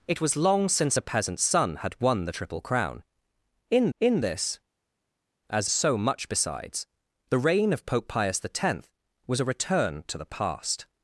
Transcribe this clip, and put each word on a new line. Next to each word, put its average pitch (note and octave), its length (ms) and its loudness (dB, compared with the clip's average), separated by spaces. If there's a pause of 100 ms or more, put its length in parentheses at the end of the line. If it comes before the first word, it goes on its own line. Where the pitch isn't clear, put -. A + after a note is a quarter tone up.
It E3+ 140 0
was D#3 160 2
long F#3+ 300 4
since D3+ 300 2
a B2+ 60 2
peasant's - 420 -2
son A#2 320 2
had - 240 -6
won A#2+ 260 2
the E2+ 60 -4
Triple E2 300 -6
Crown. F#2+ 400 -2 (680)
In A#3 300 4
in A3+ 200 4
this, - 400 -2 (920)
as G#2+ 180 0
so C#3+ 280 2
much G#2+ 320 -2
besides, - 580 -4 (440)
the B2+ 80 2
reign F#3 340 2
of - 140 -4
Pope - 220 -2
Pius G2+ 360 0
X A2 460 -4 (380)
was B2+ 120 0
a C3 60 2
return B2 600 -2
to - 100 -10
the D2 80 -10
past." - 600 -4 (180)